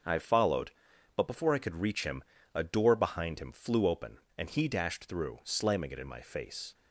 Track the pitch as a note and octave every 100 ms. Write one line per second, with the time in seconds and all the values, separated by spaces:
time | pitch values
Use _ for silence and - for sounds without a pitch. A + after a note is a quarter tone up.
0 | F2+ E2 - A#2 G2+ C2 - _ _ _
1 | _ - G2 - D#3+ C#3+ A2 E2+ G#2 G#2+
2 | D2+ C2+ - _ _ E2 E2+ G#2+ A2+ A2
3 | F#2+ - E2+ D#2 D#2 - - A#2 F#2+ E2+
4 | A1+ A1 _ - E2+ D3 D#3 G#2+ E2+ -
5 | - F2+ D2 A#1+ - - G#2+ G2+ C#2+ C2
6 | C2+ B1 - - B1 - - _ _